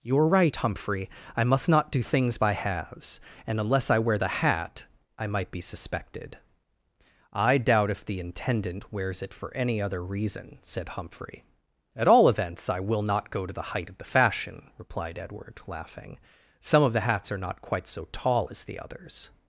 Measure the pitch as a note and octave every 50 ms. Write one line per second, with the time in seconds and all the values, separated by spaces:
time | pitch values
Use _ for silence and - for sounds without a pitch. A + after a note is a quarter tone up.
0 | _ A#2+ C3 C#3+ D#3 D#3+ F3+ F#3+ F3+ D#3 - - - A#2 G2 - - - G2+ F#2+
1 | G2 - - - - - - - A#2 A#2+ C3 C#3 - - D#3+ D3+ D3+ - - B2+
2 | A#2 - - C3+ B2+ A#2+ A2+ - A2 G#2 G2+ - - G2+ F#2 E2 D#2+ - - -
3 | - - - - - - - - - - A2+ G#2+ G#2+ G#2+ C3 C3+ - - B2 A2+
4 | A2+ A#2 G#2+ G2+ G2 F2+ - - - D3+ G2+ E2 E2+ - _ - - _ _ _
5 | _ _ _ - A2+ G#2 G2+ G2+ F#2 - - F2 E2+ - - - - - - E2
6 | - _ - - G1+ G1+ - - _ _ _ _ _ _ _ _ _ _ _ _
7 | _ _ _ _ _ _ - G2+ G#2+ A#2+ C#3 C#3 A#2 B2+ A#2 G#2+ G#2 G2+ G2+ -
8 | - - G2+ F2+ F2 F2 - - - - B2 A2 F#2+ F#2 F2 G2+ - - G#2+ G2+
9 | F#2+ F#2+ F#2 - - - - - - - - C3 B2+ B2 A#2 G#2+ G2+ G2 G2 F2+
10 | F2+ F#2 G2 G2+ G#2+ G#2 - - - - - - _ - - F#2+ F2 - - -
11 | E2+ E2 - - - - - - _ _ _ _ _ _ _ _ _ _ _ A#2+
12 | A2+ D#3+ A3+ B3+ G3+ C3+ A2 - F#2+ F2 F2 - - - F#2 F2+ F#2+ G2+ A2 G#2
13 | G#2 G#2 G2+ G#2 - - - G2+ F#2+ F2+ F#2+ G2 - - - G#2 F2 F2+ F#2 -
14 | - - - C3 B2+ A2 - - - F2+ F2+ - - - _ - A2 _ - G2+
15 | E2 E2 E2+ F2 F#2 - G2+ G2+ - - - - - - E2+ D#2 E2 - - -
16 | - - - - _ _ _ _ _ _ _ _ - - - D3+ D3 B2 A2+ A2+
17 | G2 B2 A2 G2+ - - G#2+ F#2+ F#2+ F2 - - - - - F#2 - - - -
18 | E2 _ - - - C3 B2 A#2 G2+ - - - - - G2+ - - - - -
19 | F3+ C#3+ - - - - _ _ _